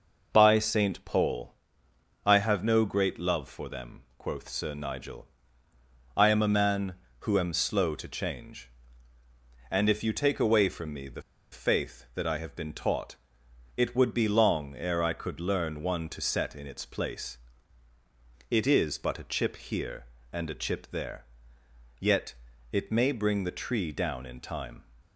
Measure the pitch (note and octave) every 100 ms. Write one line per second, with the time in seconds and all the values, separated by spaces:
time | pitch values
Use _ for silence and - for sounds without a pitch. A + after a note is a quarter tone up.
0 | _ _ _ G#2+ G#2+ A2 - G#2+ G2+ -
1 | - G2 D#2+ B1 A#1 _ _ _ _ _
2 | _ _ G2+ G#2 G#2+ G2+ G#2+ A2+ A2 G2+
3 | F#2+ - F2+ E2+ C2+ - C#2+ C2 A#1 G#1
4 | - _ F2+ D2 - - D#2+ D2 D2 C2+
5 | C2+ A#1 - _ _ _ _ _ _ -
6 | - - G#2+ G#2+ G#2+ G#2 G#2 G2+ G2 F2+
7 | _ _ - G2 F2 E2 - G2+ F2 D2
8 | D2+ - F#2 C2 A1+ A1+ - - - -
9 | - - - - - - - F#2+ G#2 G#2
10 | A2 G#2 C#3 - A#2 A2 G2 - D#2 D2
11 | C2+ B1 - _ _ - - F#2+ C2+ -
12 | - - E2 D#2 E2 - D#2 - A2 D2+
13 | - - _ _ _ - - - A#2+ B2
14 | B2 A#2+ G#2+ G#2+ G#2+ D#2+ C#2+ C2 F2+ E2+
15 | E2 E2 F#2 D#2 F2 G2 D#2+ D2+ E2+ E2+
16 | D#2+ - - G2 D2+ D2 C#2+ C2+ - -
17 | D#2 A#1 - - - - _ - _ _
18 | _ _ - - - A2+ A#2 C#3+ D#2 -
19 | D#2 C#2+ D2 - A2+ - - G2 B1 A#1
20 | - - - E2+ E2 D2+ - F2 - E2+
21 | B1+ G#1 - - - - _ - - -
22 | G2+ G2 - - - - - G2+ - A2+
23 | C3 B2+ G#2 G2+ F2+ - - A#2+ E2+ D2
24 | E2+ B1+ C2 B1 - D#2 B1 A#1 - -
25 | _